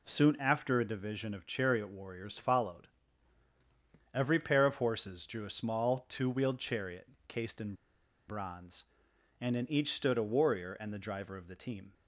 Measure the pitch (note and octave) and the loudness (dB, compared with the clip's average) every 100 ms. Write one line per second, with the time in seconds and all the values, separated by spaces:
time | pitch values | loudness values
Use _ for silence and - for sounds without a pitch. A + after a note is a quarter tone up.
0 | - - D3 D3+ C3+ D3 - B2 A2 G#2+ | -4 6 6 6 2 2 2 2 2 -4
1 | G#2 G#2+ A2+ G2 - - C3 A#2 G2+ G2 | -4 -4 -6 -8 -6 0 2 2 0 -10
2 | F#2+ F2+ G2+ - - B2+ G#2 E2+ - _ | -12 -12 -10 -4 2 4 2 -6 -20 _
3 | _ _ _ _ _ _ _ _ _ _ | _ _ _ _ _ _ _ _ _ _
4 | _ C3+ C3 D#3+ - C#3+ C#3 C3+ A#2+ A2+ | _ -2 2 2 4 6 6 4 0 0
5 | F#2+ F2 - A2+ G2+ - A#2 A2+ A#2+ B2+ | -6 -12 -10 -8 -6 -4 -2 0 2 0
6 | - - B2+ B2+ C3+ B2+ - A#2 F#2 F2+ | -2 -2 0 2 0 0 -4 -4 -4 -10
7 | - _ - - A2+ - G#2 G2 _ _ | -16 _ -8 -6 -4 -4 -8 -8 _ _
8 | _ _ - G#2+ F#2+ F2 F2+ - - _ | _ _ -10 -8 -8 -10 -14 -16 -16 _
9 | _ _ _ _ B2 A#2+ B2+ D3 D3 - | _ _ _ _ -2 -2 2 0 2 2
10 | C#3 A#2 G#2 A#2+ D#3 G2+ F2+ G2 G#2+ G#2 | 2 2 2 4 4 2 -4 -8 -8 -6
11 | G#2+ G2 F#2 F#2+ F2 F#2 - G#2 F#2+ _ | -6 -6 -6 -10 -12 -10 -8 -10 -12 _